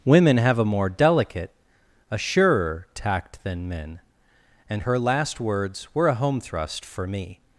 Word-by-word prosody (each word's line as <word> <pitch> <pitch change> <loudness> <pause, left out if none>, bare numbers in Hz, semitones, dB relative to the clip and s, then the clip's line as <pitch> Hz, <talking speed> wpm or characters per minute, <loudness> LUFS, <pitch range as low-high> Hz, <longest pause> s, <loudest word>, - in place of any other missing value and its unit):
Women 150 -1 +7
have 125 +1 +4
a 115 - +3
more 100 -2 0
delicate, 155 - +2 0.6
a - - -4
surer 95 - +2
tact - - -4
than 90 -2 -7
men, 80 -1 -10 0.7
and 105 -1 -5
her 125 +2 0
last 125 +4 0
words 100 -3 -4
were 165 +3 +3
a 145 - +3
home 135 +1 -1
thrust 80 -8 -7
for 90 - -8
me. 95 -1 -9
105 Hz, 160 wpm, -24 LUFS, 95-135 Hz, 0.7 s, Women